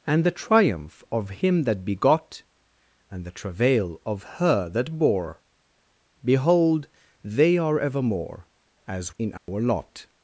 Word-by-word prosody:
And 155 +2 +2
the 175 - +3
triumph 170 - +2
of 110 -3 -3
him 175 - +1
that 105 -7 -2
begot, 100 -2 +1 0.7
And 90 -3 -11
the 90 - -11
travail 100 -1 0
of 105 -3 -5 0.2
her 150 - +2
that 125 - -3
bore, 95 - 0 0.8
Behold, 155 +4 +3 0.4
they 150 +12 +4
are 155 -3 +1
evermore 135 -7 -3 0.4
As 90 -2 -7
in 110 -3 -4
our 100 +5 -8
lot. 115 -6 -3
115 Hz, 130 wpm, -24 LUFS, 95-155 Hz, 0.8 s, they